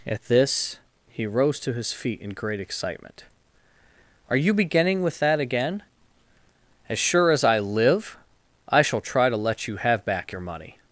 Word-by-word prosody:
At 110 - -6
this 130 +3 +2 0.3
he 115 - -6
rose 130 +7 +1
to 130 - -4
his 120 -3 -4
feet 120 -5 -6
in 100 - -10
great 105 +1 -6
excitement. 95 - -8 1.0
"Are 125 - +1
you 175 +11 +3
beginning 185 -1 +2
with 170 -3 -2
that 150 0 +3
again? 140 +9 -2 1.1
As - - -4
sure 175 -1 +4
as 150 - +2
I 110 -1 +5
live, 110 - +1 0.5
I - - +7
shall - - -1
try 125 0 +2
to 115 - -2
let 110 +2 -3
you 105 -3 -7
have 115 0 0
back 90 +2 -4
your 95 -2 -9
money." 85 -3 -12
120 Hz, 170 wpm, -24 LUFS, 105-155 Hz, 1.1 s, I